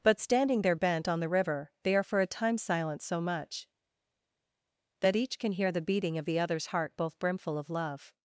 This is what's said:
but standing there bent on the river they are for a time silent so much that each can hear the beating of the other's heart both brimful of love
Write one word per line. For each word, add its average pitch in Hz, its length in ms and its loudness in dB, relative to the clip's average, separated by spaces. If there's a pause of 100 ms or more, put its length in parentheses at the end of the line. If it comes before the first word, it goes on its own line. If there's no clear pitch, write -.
but 214 160 6
standing 254 440 2
there 175 120 4
bent 165 340 0
on 170 120 0
the 165 80 -2
river 160 440 0 (100)
they 190 120 2
are 196 100 2
for 196 180 0
a 185 40 2
time 226 300 -2
silent 165 460 -2
so 170 180 -2
much 170 480 -6 (1300)
that 190 160 4
each 247 220 -2
can 214 140 -2
hear 190 200 0
the 170 80 -2
beating 170 380 0
of 147 80 -6
the 165 120 0
other's 170 280 -2
heart 165 300 -4
both 165 220 -4
brimful 180 380 -2
of 151 140 -8
love 160 420 -6 (180)